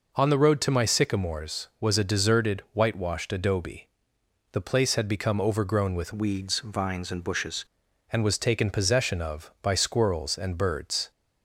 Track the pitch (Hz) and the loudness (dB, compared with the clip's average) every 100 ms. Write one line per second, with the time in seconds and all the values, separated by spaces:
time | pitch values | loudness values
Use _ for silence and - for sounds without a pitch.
0 | _ - 139 143 151 151 - 131 113 - | _ 0 4 6 6 4 2 2 2 2
1 | 147 104 87 78 78 - - _ 110 104 | 2 0 -2 -4 -8 -10 -12 _ 0 2
2 | 98 104 101 113 110 98 - 104 113 95 | 2 2 4 4 2 -4 -6 0 0 0
3 | 87 82 - 95 98 95 82 - _ _ | -4 -4 -4 -2 0 0 -2 -14 _ _
4 | _ _ _ _ _ - - 131 131 - | _ _ _ _ _ -6 0 2 2 0
5 | 104 104 113 104 101 107 95 107 98 87 | -2 -2 0 0 0 0 0 0 0 -2
6 | 82 104 107 98 95 - 107 101 95 92 | -4 -2 -2 -2 -4 -6 -4 -4 -2 -4
7 | 87 90 90 90 - - - _ _ _ | -6 -6 -4 -4 -4 -8 -12 _ _ _
8 | _ 113 107 95 - 113 107 107 98 127 | _ 0 0 2 0 2 0 0 2 2
9 | - 90 80 76 - _ 101 95 - 120 | 0 -4 -4 -8 -12 _ -2 0 0 2
10 | 107 85 - - 92 85 95 76 - - | 2 0 -4 -4 -4 -2 -2 -2 -6 -6
11 | - _ _ _ | -6 _ _ _